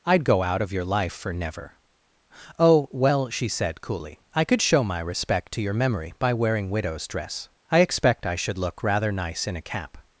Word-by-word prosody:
"I'd 175 -3 +4
go 95 - +5
out 90 +2 0
of 100 -3 -3
your 90 -2 -2
life 95 -2 -1
for 95 - -7
never." 85 -2 -8 0.8
"Oh, 160 -3 +7
well," 135 0 +2
she 120 +1 -2
said - - -3
coolly; - - -8
"I 160 - +3
could 250 +7 +2
show 160 -9 +5
my 90 -6 -3
respect 85 +1 -2
to - - -3
your 100 -1 -2
memory 110 -9 -1
by 125 -1 +1
wearing 110 -4 0
widow's 95 -7 -3
dress. - - -7 0.2
I 165 - +7
expect 130 -11 +4
I 90 -1 -1
should 95 +3 -3
look 90 -2 -5
rather 105 0 +1
nice 90 -4 -4
in - - -4
a 80 - -8
cap." - - -8
105 Hz, 205 wpm, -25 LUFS, 90-130 Hz, 0.8 s, Oh